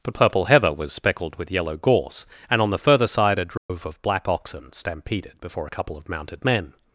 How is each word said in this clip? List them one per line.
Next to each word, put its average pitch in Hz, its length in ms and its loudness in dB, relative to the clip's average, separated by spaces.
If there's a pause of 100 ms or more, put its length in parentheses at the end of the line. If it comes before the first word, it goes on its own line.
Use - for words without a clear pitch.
The 127 80 -4
purple 98 340 2
heather 104 280 6
was 73 200 -6
speckled - 440 -2
with 87 160 -8
yellow 82 240 -2
gorse, 95 500 2 (240)
and 113 120 4
on 107 80 4
the 95 80 0
further 131 300 4
side 101 300 2
a 92 60 -2
drove - 400 -8
of - 180 -12
black 98 280 -2
oxen 67 420 -4
stampeded - 680 -8
before 85 260 -8
a 73 60 -10
couple - 260 -8
of 78 140 -14
mounted 78 340 -8
men. 107 300 -2 (200)